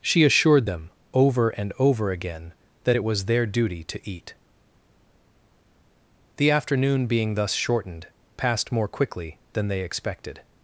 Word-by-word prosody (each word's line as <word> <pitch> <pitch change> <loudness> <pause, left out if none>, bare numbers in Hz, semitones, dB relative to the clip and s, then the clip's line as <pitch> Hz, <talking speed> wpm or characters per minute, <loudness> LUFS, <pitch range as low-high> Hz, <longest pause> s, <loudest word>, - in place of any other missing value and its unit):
She 165 - +4
assured 150 -2 +6
them 90 -4 -7 0.2
over 130 -3 +4
and 100 -2 -7
over 130 -7 +2
again 85 -2 -8 0.3
that 120 -1 +3
it 120 - 0
was 105 -3 -2
their 120 +2 +2
duty 100 -6 -2
to - - -9
eat. 90 -3 -12 2.0
The 145 +1 +4
afternoon, 135 -3 +1
being 110 -2 0
thus 105 -1 -1
shortened, 95 -9 -2 0.3
passed 120 -2 -1
more 110 -3 0
quickly 90 - -5
than 105 -2 -2
they 100 -1 -3
expected. 95 - -7
110 Hz, 140 wpm, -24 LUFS, 95-130 Hz, 2.0 s, assured